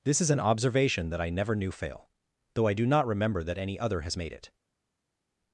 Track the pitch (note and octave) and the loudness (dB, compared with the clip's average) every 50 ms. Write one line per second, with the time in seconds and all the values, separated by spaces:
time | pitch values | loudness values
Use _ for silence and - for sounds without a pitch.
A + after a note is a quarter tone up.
0 | _ C3+ D3 - F#3 D3 C#3+ C3+ - G#2+ A2+ A2 A#2 C3 A2+ C3+ C#3 C3 - - | _ 0 2 2 2 2 2 2 4 2 2 4 2 2 2 2 2 2 0 -2
1 | E2+ E2 E2 E2 E2+ E2+ E2+ F#2 G2+ A2+ A2 G#2 F#2+ F#2+ - - - C#2+ A#1 - | -2 -4 -2 -2 -2 -2 0 -2 0 0 0 0 -2 -4 -4 -6 -8 -8 -8 -12
2 | - _ _ _ _ _ _ _ _ _ _ A#2+ A2+ G#2+ G2+ G#2 A#2 B2 C#3+ D3+ | -18 _ _ _ _ _ _ _ _ _ _ 2 2 2 2 2 2 4 4 2
3 | C#3 A#2 G#2+ G2 G#2+ A2 G#2 F2 D#2+ E2+ F2 F#2 G2 G2 G2 - A#2 A2+ G2 E2+ | 2 2 0 0 0 0 0 -2 -2 -4 -4 -4 -4 -6 -6 -4 -4 -2 -2 -2
4 | D2 F2 E2+ F2+ E2+ D#2 - - - - _ _ _ _ _ _ _ _ _ _ | -2 -4 -6 -6 -6 -8 -10 -14 -20 -20 _ _ _ _ _ _ _ _ _ _
5 | _ _ _ _ _ _ _ _ _ _ | _ _ _ _ _ _ _ _ _ _